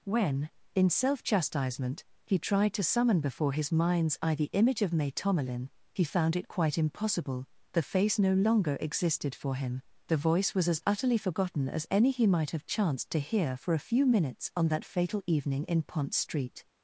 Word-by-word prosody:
When, 165 -10 0 0.2
in 185 -1 +4
self 260 - +2
chastisement, 135 - -1 0.2
he 190 - +1
tried 200 +4 +1
to 200 - -1
summon 235 +1 +3
before 145 0 -1
his 150 0 -2
mind's 165 -1 +2
eye 160 -1 0
the 150 -1 -1
image 230 +4 +2
of 195 -5 +1
May 150 -4 0
Tomalin, 130 -8 -2 0.2
he 185 - +1
found 165 0 0
it 180 - -4
quite 160 -3 -1
impossible; 155 -5 -2 0.3
the 170 - +3
face 200 - +1
no 190 -2 +4
longer 190 -7 +3
existed 155 -2 -1
for 135 -2 -4
him; 130 -1 -4 0.3
the 165 - +3
voice 165 +6 +1
was 180 -3 +2
as 160 -2 0
utterly 230 +4 +2
forgotten 180 -7 -2
as 155 +4 -4
any 230 +7 +4
he 245 -3 +2
might 165 -6 +2
have 160 -3 -5
chanced 170 - -1
to 160 - 0
hear 145 - -1
for 165 +5 -1
a 155 - -3
few 255 +4 +2
minutes 190 - +1
on 165 -2 +2
that 155 0 -2
fatal 180 +3 -2
evening 145 -3 -1
in 165 -2 +1
Pont 145 -3 -4
Street. 135 -5 -2
165 Hz, 190 wpm, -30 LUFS, 145-200 Hz, 0.3 s, in